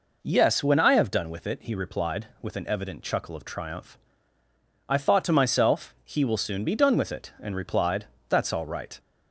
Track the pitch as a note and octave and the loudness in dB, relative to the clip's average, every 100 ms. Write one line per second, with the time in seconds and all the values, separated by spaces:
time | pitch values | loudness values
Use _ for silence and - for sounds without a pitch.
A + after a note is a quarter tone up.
0 | _ _ C3+ G#3 D#3 - C#3+ C#3+ G#3 C4+ | _ _ -2 4 4 2 2 4 6 4
1 | A2+ G2+ E2 E2 G2+ A#2 - G2+ F#2 - | 4 0 -2 -6 -6 -6 -4 -4 -4 -2
2 | E2+ E2 A2 _ A2 G2+ - G2+ F#2+ D2 | -2 -4 -8 _ -8 -8 -4 -4 -4 -8
3 | - G2+ - D#2+ - - D#2+ E2 - - | -4 -4 -4 -12 -10 -10 -8 -10 -12 -20
4 | _ _ _ _ _ _ _ _ - C#3 | _ _ _ _ _ _ _ _ -2 0
5 | - G3+ - D#3 B2+ - A#2 D#3+ - _ | 4 2 4 2 4 4 2 2 -4 _
6 | _ D3+ C3 A2 - G2 A2+ A3+ C#4 G3 | _ -2 0 0 -2 -4 -2 2 2 2
7 | G#2 D2+ - - G2+ F#2+ F#2 G#2+ F2+ G2 | 0 -6 -10 -12 -6 -6 -2 0 2 -2
8 | - _ _ F3 - F#2 D#2 D#2+ A#1+ - | -6 _ _ -2 0 -4 -4 -8 -8 -16
9 | _ _ _ | _ _ _